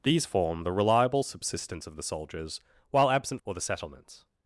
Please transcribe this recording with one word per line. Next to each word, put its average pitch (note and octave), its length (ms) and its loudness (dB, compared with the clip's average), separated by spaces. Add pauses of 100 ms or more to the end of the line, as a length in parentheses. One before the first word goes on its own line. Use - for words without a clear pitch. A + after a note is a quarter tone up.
These D3+ 220 4
form E2 380 0
the F2 80 -2
reliable A#2+ 520 4
subsistence - 640 -8
of D#2 100 -14
the E2 60 -10
soldiers D#2+ 580 -8 (300)
while C#3 200 6
absent C3+ 340 -2
or G2+ 100 -6
the E2+ 60 -6
settlements. - 640 -8 (220)